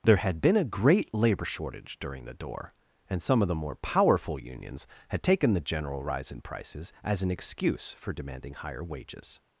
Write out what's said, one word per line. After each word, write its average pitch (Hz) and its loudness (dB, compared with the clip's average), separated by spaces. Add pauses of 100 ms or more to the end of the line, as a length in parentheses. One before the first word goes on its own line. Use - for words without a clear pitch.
There 107 8
had 87 -2
been 196 6
a 196 4
great 127 4
labor 107 2
shortage - -8
during 67 -8
the 60 -12
door, 60 -10 (340)
and 92 -2
some 123 4
of 95 4
the 82 0
more 76 -4
powerful 95 2
unions 58 -10 (220)
had 95 0
taken 151 4
the 87 4
general 71 -4
rise 67 -4
in 62 -10
prices - -10 (120)
as 95 0
an 95 2
excuse - -2
for - -8
demanding 69 -8
higher 71 -8
wages. - -10 (180)